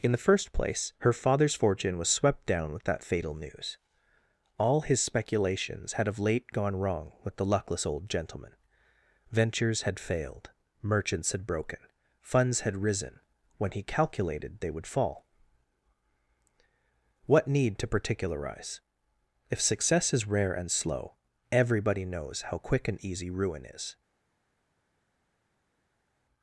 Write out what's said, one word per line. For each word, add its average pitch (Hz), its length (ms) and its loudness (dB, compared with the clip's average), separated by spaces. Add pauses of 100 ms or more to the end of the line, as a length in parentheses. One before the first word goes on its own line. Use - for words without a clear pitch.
In 120 100 4
the 120 60 4
first - 360 4
place, - 460 -2
her 120 120 6
father's 147 420 4
fortune 95 440 2
was 85 100 -2
swept - 380 2
down 82 260 0
with - 120 -10
that - 200 -2
fatal 80 300 -2
news. - 440 -12 (800)
All 131 240 4
his 139 200 2
speculations - 920 0
had 107 140 0
of 104 120 -4
late 110 320 0
gone 101 240 0
wrong 92 360 -2 (120)
with - 120 -8
the 98 100 -2
luckless 95 400 0
old 78 220 -4
gentleman. - 440 -6 (800)
Ventures 113 500 2
had 98 180 -2
failed; - 520 -6 (300)
merchants 101 520 0
had 95 120 -6
broken; 80 340 -4 (420)
funds 127 400 2
had 98 200 -2
risen 98 380 -2 (380)
when 98 140 -2
he 101 120 -8
calculated 87 760 -2
they 85 100 -2
would 80 180 -8
fall. 110 380 -2 (2000)
What 147 220 6
need 135 320 2
to - 80 -2
particularize? 82 920 -4 (680)
If 120 100 -2
success - 540 2
is 107 140 0
rare 101 260 2
and 87 180 -4
slow, - 440 -2 (360)
everybody 110 540 2
knows 82 360 -6
how - 160 -6
quick - 300 -2
and 104 160 -6
easy 90 260 -6
ruin 90 360 -2
is. - 300 -14 (2500)